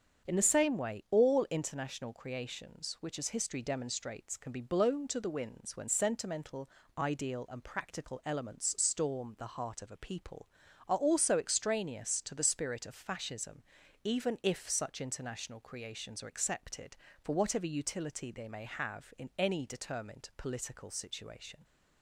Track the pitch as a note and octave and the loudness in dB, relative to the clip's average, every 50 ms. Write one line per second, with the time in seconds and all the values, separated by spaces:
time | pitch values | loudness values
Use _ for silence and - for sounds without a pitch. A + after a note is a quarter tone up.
0 | _ _ _ _ _ - F3+ F#3+ G3+ - - D4+ D4+ D4+ C4 F3+ B2 A2+ G#2+ G#2 | _ _ _ _ _ 2 4 6 6 8 8 8 8 6 4 2 0 -2 -2 -6
1 | _ _ G3+ G#3 A#3+ C4 C#4 C#4 A3+ - D#3+ D#3 D3+ - - C#3 C3 C3+ - - | _ _ 10 10 10 10 10 8 6 6 2 0 0 0 -4 -4 -4 -4 -6 -6
2 | C3 A#2 A#2 - - C3 B2+ B2+ B2 B2 - - - - - - - - - - | -6 -8 -8 -8 -8 -6 -4 -4 -4 -6 -8 -10 -12 -14 -12 -8 -8 -8 -6 -6
3 | - E3 - - C#3+ - - A3+ - - - C3 A#2 - C#3 C3 B2 B2 - - | -6 -6 -4 -4 -4 -2 0 -2 -2 -2 -2 -4 -2 -2 -2 -2 -2 -4 -4 -4
4 | - A#2+ A2 - _ - - - - C3+ A#2+ B2+ A#2+ B2 F3 F3+ G#3 A#3+ C#4 C#4+ | -4 -6 -8 -8 _ -10 -10 -8 -8 -8 -6 -6 -2 2 4 6 6 6 4 0
5 | C#4+ C4 - B3 G#3+ F#3+ D3+ D3 B2 A2 - - - - - - - E3 - - | -4 -4 -4 -2 -2 -2 -2 -2 -4 -4 -8 -12 -14 -12 -10 -8 -2 0 2 4
6 | G3+ G#3+ A#3 - - F#3+ E3 D#3 D3+ - - C3+ C3+ - - - _ _ _ - | 4 2 2 0 -4 -4 -4 -6 -6 -8 -8 -8 -8 -10 -14 -20 _ _ _ 0
7 | C#3+ D3 D3 C3+ C#3+ C3 B2+ B2 B2 - B2+ B2 - - - G3 - - - E3 | 0 0 0 0 -2 -2 -2 -4 -6 -6 -10 -12 -12 -4 -4 -4 -4 -4 -10 -10
8 | D3 - C3 - _ D3+ D3+ C#3+ B2 G#2+ - - - - - - - - - - | -8 -8 -10 -6 _ -2 -2 -2 -4 -6 -8 -4 -4 -2 0 2 2 2 2 2
9 | D#3+ C#3+ C3+ B2+ A#2+ A#2 A2 - A#2+ A2 - - B2 A#2 G#2+ - G2+ - G#2 - | 0 0 0 -2 -6 -8 -8 -10 -10 -8 -6 -6 -6 -6 -6 -10 -12 -12 -12 -14
10 | - - F#3+ F3 _ - - - - _ _ _ - - - - - - F#3 G3 | -8 -8 -8 -8 _ -10 -14 -14 -16 _ _ _ -20 -20 -20 -18 0 0 2 4
11 | C#4 D4 E4+ D4+ - - G#3 E3 - - - - - G#3+ A3 A3 G3 D#3 A#2+ G#2 | 6 6 6 6 6 6 6 4 4 2 0 2 2 2 2 2 0 -2 -4 -6
12 | G#2+ - - - - - C#3+ C#3+ D3 - - - D#3+ C3 A#2+ A#2 - A2 - - | -2 -2 -2 -2 -2 -6 -2 2 4 4 4 4 0 -2 -2 -4 -6 -10 -12 -10
13 | - - F#3+ - - - C3 A2 - - G#2+ - _ _ - - - - - _ | -8 -8 -6 -4 -4 -6 -6 -6 -8 -10 -10 -16 _ _ -20 -20 -20 -20 -20 _
14 | _ G#3 A#3 B3 - B3 A3+ - - G3 F3 - - - - - D3 - - - | _ 0 0 2 2 0 0 4 4 2 2 2 -2 -2 0 0 0 -2 -4 -6
15 | C3+ B2+ - - B2+ B2 A2+ - - - A#2 A2+ - - - B2 A2+ A2+ A2+ - | -4 -4 -4 -4 -6 -6 -6 -6 -8 -8 -10 -14 -12 -10 -10 -8 -8 -8 -8 -10
16 | - A#2+ A2 - - A2 _ - - - F3 - _ - - - - - - - | -10 -8 -8 -8 -10 -8 _ 0 0 0 0 -2 _ -12 -12 -10 -12 -14 -16 -18
17 | - - - - _ - D3 E3+ G#3 G#3 - A3 F3+ E3 D3+ C#3+ D3 - - F#3+ | -20 -20 -20 -8 _ 0 4 4 4 4 2 0 0 0 -2 0 -2 -2 -2 -2
18 | D#3+ D3+ - - - B2 A2 A#2+ A2+ A2 A2 G#2+ A2 A#2 - - C#3+ A2 G#2 G2+ | -4 -4 -4 -6 -8 -8 -8 -8 -8 -8 -8 -8 -8 -8 -4 -4 -4 -4 -4 -8
19 | - - - - C3 B2 _ - F#3 G3 F#3+ E3 C3 - B2+ - - - C3+ A#2+ | -12 -16 -12 -10 -10 -8 _ 2 2 2 2 0 -2 -4 -6 -8 -4 -4 -4 -4
20 | A2 - - - - - _ - - C3+ B2 B2 - - B2 - - G2 - - | -4 -8 -12 -14 -14 -16 _ -6 -4 -4 -4 -4 -6 -8 -10 -12 -12 -8 -8 -8
21 | - F#2 - - A2 A2 A2+ - - - - - - _ _ _ _ _ _ _ | -6 -6 -10 -10 -8 -12 -12 -12 -14 -16 -16 -16 -20 _ _ _ _ _ _ _